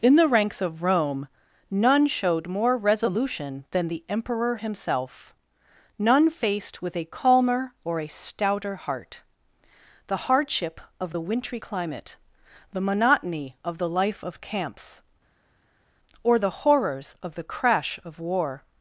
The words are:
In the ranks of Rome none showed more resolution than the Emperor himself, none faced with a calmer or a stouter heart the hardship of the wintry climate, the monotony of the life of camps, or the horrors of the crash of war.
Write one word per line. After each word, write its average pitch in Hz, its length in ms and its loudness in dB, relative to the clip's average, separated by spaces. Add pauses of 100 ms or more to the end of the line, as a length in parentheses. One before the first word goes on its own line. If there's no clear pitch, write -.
In 262 140 8
the 320 120 8
ranks 214 340 2
of 165 200 -4
Rome 151 460 0 (420)
none 262 380 4
showed 170 400 0
more 214 280 0
resolution 202 920 -2
than 175 180 0
the 165 220 -6
Emperor 233 460 -2
himself, 180 800 -6 (640)
none 269 320 4
faced 208 520 -4
with 180 140 -6
a 170 80 -2
calmer 254 720 2 (100)
or 170 160 -2
a 156 80 -6
stouter 202 680 -4
heart - 460 -8 (840)
the - 180 -4
hardship 262 540 0 (200)
of 175 140 -4
the 170 80 -4
wintry 226 400 -4
climate, 175 600 -6 (560)
the 190 80 -2
monotony 196 800 0
of 165 140 -4
the 175 100 0
life 185 340 0
of - 200 -10
camps, - 580 -8 (1200)
or 233 160 4
the 190 100 0
horrors 180 720 0
of 170 140 -10
the 165 80 -8
crash - 600 0
of 156 140 -14
war. 165 460 -2 (160)